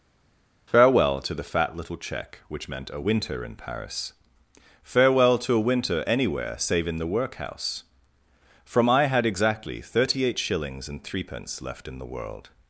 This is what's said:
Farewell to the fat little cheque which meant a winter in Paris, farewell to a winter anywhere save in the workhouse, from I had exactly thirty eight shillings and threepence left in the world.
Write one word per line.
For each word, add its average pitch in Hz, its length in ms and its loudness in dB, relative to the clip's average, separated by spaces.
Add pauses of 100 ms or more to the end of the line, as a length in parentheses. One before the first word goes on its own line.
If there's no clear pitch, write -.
(720)
Farewell 101 520 6
to - 100 -8
the 78 100 -6
fat 80 340 -2
little 85 200 -8
cheque - 500 -10
which 76 220 -8
meant 69 240 -8
a 71 80 -8
winter 76 460 -2
in 58 100 -10
Paris, - 600 -10 (680)
farewell 127 560 6
to 120 160 0
a 113 60 4
winter 113 480 0
anywhere 76 500 0
save 85 300 0
in 82 100 -4
the 82 80 -2
workhouse, - 800 -6 (800)
from 120 260 2
I 139 160 6
had 123 200 0
exactly 101 540 -2
thirty 131 440 0
eight 123 160 -2
shillings 69 480 -4
and 71 160 -10
threepence - 580 -8
left 64 240 -10
in 65 140 -12
the 64 40 -10
world. 55 460 -12 (200)